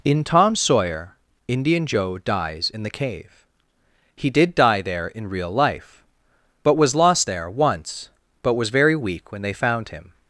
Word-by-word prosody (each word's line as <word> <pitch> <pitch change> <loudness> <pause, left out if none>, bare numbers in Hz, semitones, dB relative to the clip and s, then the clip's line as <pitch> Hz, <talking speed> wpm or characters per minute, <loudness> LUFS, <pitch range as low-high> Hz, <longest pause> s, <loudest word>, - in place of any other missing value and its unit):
In 145 +1 +2
Tom 170 +8 +4
Sawyer, 85 - 0 0.3
Indian 155 +7 0
Joe 95 -9 -2
dies 85 -4 -3
in 110 0 -11
the 105 - -6
cave. 125 - -9 0.7
He 140 - -2
did 165 +6 +3
die 115 - +5
there 85 -3 -5
in 110 -3 -12
real 90 -2 -6
life, - - -2 0.6
but 150 0 +4
was 150 -3 +3
lost 175 +2 +5
there 90 -4 -6
once 130 - -2 0.3
but 120 - +1
was 115 -2 -2
very 150 +5 +4
weak 95 - -7
when 105 -1 -11
they 100 0 -4
found 115 0 -2
him. 85 +4 -17
115 Hz, 170 wpm, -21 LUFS, 90-150 Hz, 0.7 s, die